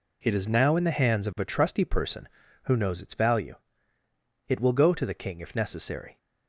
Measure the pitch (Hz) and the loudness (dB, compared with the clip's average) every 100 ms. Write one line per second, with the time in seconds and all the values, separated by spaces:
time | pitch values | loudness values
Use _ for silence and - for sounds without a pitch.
0 | _ _ 120 101 98 117 139 165 175 147 | _ _ -2 0 0 2 4 2 0 2
1 | 127 110 101 92 95 - 160 - - 95 | 2 2 -2 -4 -4 0 0 0 2 0
2 | 71 - - _ _ _ - 123 101 90 | 0 -8 -14 _ _ _ 0 0 0 -4
3 | - - 113 117 69 - _ _ _ _ | -10 0 2 2 -2 -14 _ _ _ _
4 | _ _ _ _ _ 131 127 123 160 175 | _ _ _ _ _ 0 2 4 2 2
5 | 107 92 98 85 82 - 104 85 - 76 | -4 -4 -8 -8 -8 -4 -4 -6 -8 -8
6 | - - _ _ | -10 -20 _ _